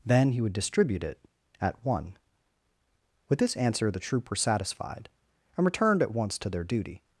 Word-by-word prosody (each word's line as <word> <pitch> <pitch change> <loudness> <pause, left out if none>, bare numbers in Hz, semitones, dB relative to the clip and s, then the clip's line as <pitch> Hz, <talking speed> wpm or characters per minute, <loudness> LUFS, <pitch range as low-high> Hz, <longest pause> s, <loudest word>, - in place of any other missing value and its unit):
Then 130 +3 +6
he 120 -1 -1
would 110 -4 -1
distribute 110 - +1
it, - - -7 0.4
at - - -1
one. - - -3 1.1
With - - +2
this 245 0 +3
answer 115 -3 +1
the 95 - -6
troop 125 +5 -3
were 105 - -4
satisfied, 105 -2 -1 0.5
and 175 - +3
returned 210 +2 +4
at 110 - +1
once 110 -4 -1
to 105 - -5
their 90 -3 -4
duty. 105 +4 -4
115 Hz, 175 wpm, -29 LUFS, 105-130 Hz, 1.1 s, Then